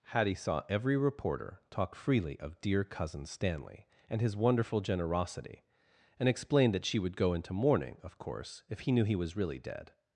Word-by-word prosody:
Hattie 105 -5 +1
saw - - -2
every 125 +8 +2
reporter, 140 0 -1
talk - - -3
freely 100 - +1
of 75 +4 -11
"dear 100 -1 +1
Cousin 80 -7 -7
Stanley" 85 -3 -5 0.2
and 110 - -2
his 115 -3 +1
wonderful 115 -1 +3
generosity, 90 -2 -2 0.6
and 125 - +2
explained 130 -1 +5
that 95 - -3
she 115 - +2
would 90 -2 -3
go 90 -2 +3
into 85 +2 -5
mourning, 130 +4 +3
of - - -14
course, - - -9
if - - -8
he - - 0
knew 120 -2 +6
he 110 0 +2
was 85 -3 -3
really 90 -10 -2
dead. - - -11
100 Hz, 185 wpm, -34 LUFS, 90-120 Hz, 0.6 s, knew